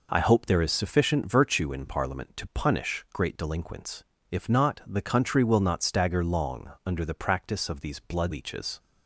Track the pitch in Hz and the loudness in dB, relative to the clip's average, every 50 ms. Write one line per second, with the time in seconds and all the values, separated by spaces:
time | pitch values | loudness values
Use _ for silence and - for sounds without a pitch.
0 | _ - - 85 82 98 113 117 - - 98 85 82 78 - - 101 - - 147 | _ -2 -2 0 4 6 4 4 6 2 4 4 4 2 0 -4 -4 2 2 2
1 | 143 - 151 143 - 95 - 127 143 - - - 156 - 135 135 135 - - 147 | 2 4 0 0 0 4 4 4 4 4 2 -2 -2 -2 -4 -8 -8 -4 -2 -2
2 | - - 135 131 - - _ - - - _ - - 147 113 71 - - - - | -2 -2 -4 -8 -10 -10 _ -14 -14 -8 _ 0 0 2 0 0 -2 -6 -8 -8
3 | - _ - - 95 82 - - 82 78 80 82 85 - - - - - - - | -12 _ -4 -2 -2 -2 -2 -4 -4 -4 -4 -4 -4 -6 -12 -12 -12 -14 -14 -14
4 | _ _ _ _ _ _ - 90 - - 117 131 143 147 - - - 117 98 101 | _ _ _ _ _ _ -6 -6 0 2 2 4 4 2 0 -4 -12 -4 -4 -4
5 | - - - 123 131 - - 135 127 110 113 104 98 90 85 - - - - 98 | -2 2 2 2 2 2 2 2 4 6 4 4 4 2 0 0 -4 -2 0 2
6 | 90 87 85 90 85 85 87 82 78 67 64 58 - - - _ _ 98 90 80 | 2 2 2 0 0 2 0 0 0 -2 -4 -8 -12 -16 -18 _ _ -4 -2 -2
7 | 82 76 80 _ - - 95 92 _ - 107 95 - - 82 71 - 76 69 - | -2 -4 -4 _ 0 0 0 0 _ -6 -6 -4 -4 -6 -6 -6 -6 -8 -8 -10
8 | _ _ 87 87 85 87 80 67 - - - - - - - - _ _ _ _ | _ _ -2 0 0 0 -2 -6 -8 -10 -10 -8 -8 -8 -10 -12 _ _ _ _
9 | _ | _